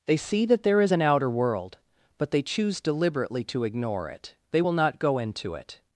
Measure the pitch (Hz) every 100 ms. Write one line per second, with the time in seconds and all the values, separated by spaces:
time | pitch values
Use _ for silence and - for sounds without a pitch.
0 | - 156 - 214 226 240 208 202 202 175
1 | 151 143 131 117 123 104 92 - _ _
2 | _ _ 143 147 143 - 208 185 - 151
3 | 170 143 117 123 113 131 117 113 120 98
4 | 78 - - _ _ 160 175 170 156 -
5 | 151 131 113 - 98 80 - - _